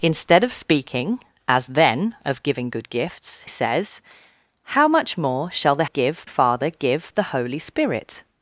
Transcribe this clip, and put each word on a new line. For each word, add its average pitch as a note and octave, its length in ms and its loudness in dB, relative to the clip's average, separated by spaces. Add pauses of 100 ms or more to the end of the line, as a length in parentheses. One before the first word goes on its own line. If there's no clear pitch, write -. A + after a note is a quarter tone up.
Instead E3+ 420 4
of B3 80 -2
speaking, D3+ 680 -2 (280)
as B2+ 200 2
then, D3 480 2 (100)
of C3+ 180 -4
giving C3 260 -2
good A2+ 200 -8
gifts, - 580 -8
Says," B2+ 540 -4 (640)
How D4 240 2
much D#4 300 0
more D3 340 -2
shall C#3+ 240 2
the D3+ 100 0
give C#3 420 -2
Father B2+ 460 2
give C#3 440 -2
the - 200 -2
Holy B2+ 240 -2
Spirit? - 640 -4 (180)